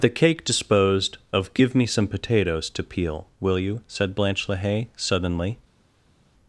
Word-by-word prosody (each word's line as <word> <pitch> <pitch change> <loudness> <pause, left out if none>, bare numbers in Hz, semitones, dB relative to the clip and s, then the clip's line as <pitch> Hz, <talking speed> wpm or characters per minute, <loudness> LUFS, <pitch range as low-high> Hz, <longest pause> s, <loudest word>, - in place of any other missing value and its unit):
The 120 - +6
cake 165 +5 +3
disposed 95 -5 +3
of 95 -2 -1
"Give 130 0 +4
me 125 -2 +5
some 105 -2 +1
potatoes 100 -5 0
to - - -5
peel, 80 -4 -5
will 95 -1 +1
you?" 100 +5 -4
said 100 -1 -3
Blanche 100 -1 0
LeHaye, 100 +4 -2
suddenly. 90 +4 -2
100 Hz, 150 wpm, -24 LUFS, 95-115 Hz, -, The